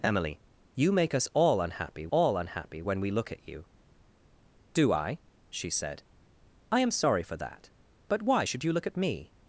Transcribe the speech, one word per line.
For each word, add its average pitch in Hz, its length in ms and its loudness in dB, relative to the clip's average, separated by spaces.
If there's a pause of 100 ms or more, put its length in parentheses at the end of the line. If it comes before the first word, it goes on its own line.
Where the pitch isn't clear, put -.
"Emily," 90 380 0 (320)
"you 151 180 2
make 180 220 2
us 131 220 0
all 151 260 4
unhappy 82 500 -6
all 147 260 2
unhappy 82 460 -8
when 95 180 -2
we 98 100 -2
look 107 220 -2
at - 160 -12
you." 73 200 -14 (1040)
"Do 139 180 4
I?" 80 300 -2 (280)
she - 200 -8
said. 73 340 -6 (680)
"I 247 120 2
am 247 100 2
sorry 104 320 2
for 80 140 -8
that; - 320 -12 (400)
but 214 120 0
why 220 220 2
should 127 220 -4
you 160 100 0
look 165 140 -2
at - 100 -4
me?" 127 380 -4 (140)